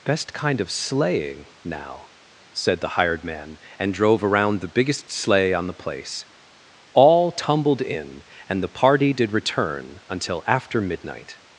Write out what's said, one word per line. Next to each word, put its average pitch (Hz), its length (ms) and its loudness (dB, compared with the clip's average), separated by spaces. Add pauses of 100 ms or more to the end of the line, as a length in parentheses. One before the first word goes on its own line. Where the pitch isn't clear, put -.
"Best - 300 -2
kind 139 280 -2
of 95 100 -4
sleighing 98 760 -2 (160)
now," 71 480 -12 (400)
said 90 300 -2
the 82 80 -4
hired 85 340 0
man, 78 360 -10 (180)
and 98 140 -2
drove 107 320 4
around 104 360 2
the 90 80 -8
biggest 135 420 -2
sleigh 95 420 2
on 90 160 -2
the 90 60 -8
place. - 520 -10 (680)
All 165 380 6
tumbled 147 500 0
in, 71 420 -8 (240)
and 95 160 -2
the 90 40 -4
party 139 440 4
did 120 200 0
return 76 760 -4
until 90 380 -6
after 123 340 -2
midnight. 80 600 -8 (180)